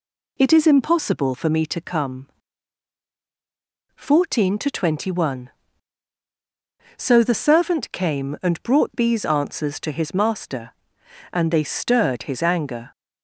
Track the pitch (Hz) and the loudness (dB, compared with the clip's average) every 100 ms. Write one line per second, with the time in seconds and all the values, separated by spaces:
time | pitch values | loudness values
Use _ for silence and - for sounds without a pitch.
0 | _ _ _ _ 262 320 311 285 - 339 | _ _ _ _ 4 6 6 4 4 0
1 | - - 135 127 160 160 156 165 - 170 | 0 -2 -2 0 0 0 -2 -6 -4 -4
2 | 135 127 139 _ _ _ _ _ _ _ | -4 -8 -14 _ _ _ _ _ _ _
3 | _ _ _ _ _ _ _ _ _ _ | _ _ _ _ _ _ _ _ _ _
4 | - 302 359 - 185 208 285 - 170 156 | 2 2 2 0 0 0 -4 -2 -2 -2
5 | 190 180 156 131 123 _ _ _ _ _ | -4 -2 -2 -4 -12 _ _ _ _ _
6 | _ _ _ _ _ _ _ _ _ - | _ _ _ _ _ _ _ _ _ -14
7 | - 240 233 220 - 320 339 330 - - | 2 2 4 0 2 2 2 -2 -4 -4
8 | 180 139 139 151 180 165 - 277 - - | -2 -2 -4 -2 -2 -2 0 2 2 0
9 | 233 226 - 151 147 - 151 143 - 139 | 0 0 0 0 0 -4 -6 -4 -6 -4
10 | 156 180 220 208 - 123 113 _ _ _ | -2 0 -2 -2 -8 -10 -10 _ _ _
11 | _ - - 175 165 160 151 - - 247 | _ -20 -8 -2 0 0 -2 -8 -2 0
12 | 160 123 - 127 170 180 143 120 123 _ | 0 -4 -6 -2 -2 -2 -4 -8 -12 _
13 | _ _ | _ _